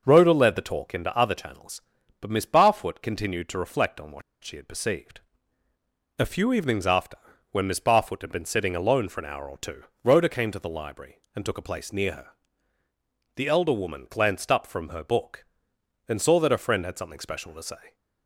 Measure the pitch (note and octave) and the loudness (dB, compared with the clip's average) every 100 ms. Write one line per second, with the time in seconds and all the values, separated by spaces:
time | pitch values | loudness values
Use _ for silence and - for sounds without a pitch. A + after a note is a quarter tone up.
0 | - D#3 E3+ D#3+ A#2 F#2+ - D#2+ C#2 F2+ | 10 8 8 6 4 2 -6 -8 -6 -6
1 | F2 A#2 A#2+ F#2 - - - - _ _ | -4 0 0 0 -8 -20 -18 -18 _ _
2 | _ _ G#2 A2 - D#3 G#3 - - - | _ _ -6 -4 2 6 6 4 -6 -6
3 | - G#2 G#2 F2 E2 F#2 F2 - G#2+ - | -8 -6 -4 -6 -6 -6 -6 -2 -2 -4
4 | D2+ D2 - _ - D2 - - A2+ E2+ | -16 -18 -20 _ -18 -18 -14 -6 -4 -6
5 | _ - _ _ _ _ _ _ _ _ | _ -20 _ _ _ _ _ _ _ _
6 | _ - B2 - A3+ B3 D3 A2 F#2 F#2 | _ -4 -4 -2 0 0 0 -2 2 0
7 | - - _ _ _ G2+ F#2+ F2+ - A#2 | 0 -20 _ _ _ -2 -2 -2 4 4
8 | - G2 F#2 F2+ - A2+ G2 F2 G2 C3+ | 2 -10 -8 -8 -4 -2 -2 -2 0 0
9 | F#2+ - D2+ C#2+ C#2 C#2 - C#2 - _ | -2 -8 -10 -10 -12 -12 -12 -12 -20 _
10 | A#2 D#3 E3+ - A2+ F#2+ E2+ E2 D2 C#2+ | 4 4 4 -2 -4 -4 -8 -8 -10 -14
11 | C#2+ _ _ - G2+ F#2+ - D#2+ - G2 | -20 _ _ -8 -6 -8 -8 -8 -6 -4
12 | G2 D2 - _ _ _ _ _ _ _ | -4 -4 -16 _ _ _ _ _ _ _
13 | _ _ _ - C3+ D#3+ E3 A2+ F2+ C#2+ | _ _ _ -6 0 2 2 0 -2 -8
14 | B1+ G#2+ G#2+ F#2 - C3 - - D#2+ E2 | -10 0 0 0 0 0 0 -10 -8 -10
15 | D#2 A#2+ - - _ _ _ _ _ _ | -2 -2 -2 -20 _ _ _ _ _ _
16 | - G#2+ - E3+ D3+ A#2+ - G#2 F2+ - | -6 -2 4 4 4 0 0 -2 -2 -10
17 | F2 D#2 - D2+ - D#2 - - - _ | -14 -14 -12 -12 -12 -14 -14 -16 -20 _
18 | _ _ | _ _